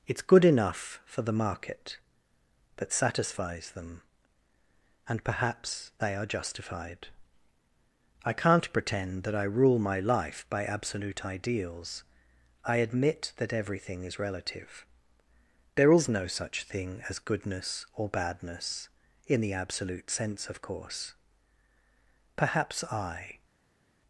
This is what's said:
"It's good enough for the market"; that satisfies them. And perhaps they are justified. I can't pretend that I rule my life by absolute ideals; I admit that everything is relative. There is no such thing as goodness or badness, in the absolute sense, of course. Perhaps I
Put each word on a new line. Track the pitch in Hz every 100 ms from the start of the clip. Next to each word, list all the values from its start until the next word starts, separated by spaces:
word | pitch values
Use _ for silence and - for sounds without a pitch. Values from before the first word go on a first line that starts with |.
| -
"It's | 127
good | - 185
enough | 175 131 98 - - -
for | - -
the | 113 110
market"; | 107 - - - - - _ _ _ _ _ _ _ -
that | -
satisfies | - 123 113 107 - 90 85 -
them. | - 85 85 _ _ _ _ _ _ _ _ _ _ -
And | 110 -
perhaps | 113 120 - - - - _
they | 107 98
are | 104
justified. | 98 - - - 90 85 87 - - - _ _ _ _ _ _ _ _ _
I | -
can't | 113 170 165 -
pretend | 110 - 101 92 92
that | 95 104
I |
rule | 101 107 131 120
my | 101 95
life | 98 120 78 - -
by | 107
absolute | 101 104 - 101 101 95 98
ideals; | 92 120 117 90 85 85 - - _ _ _ _ _
I | - 120
admit | 113 123 143 - - -
that | 110
everything | 117 101 95 - 90
is | 90 -
relative. | 101 92 - 87 - - - - _ _ _ _ _ _ _ -
There | 143
is | 170 147
no | 107 90
such | - 82 -
thing | - 98 92 92 -
as | 98
goodness | - 104 104 92 - - -
or | - 107
badness, | 98 87 90 85 85 - - - _ _ _ -
in | 131
the | 107
absolute | 95 92 - 95 90 -
sense, | - 110 104 -
of | -
course. | - 87 95 - - - _ _ _ _ _ _ _ _ _ _ _ -
Perhaps | 147 165 147 - -
I | 110 90 82 - - _ _ _ _ _ _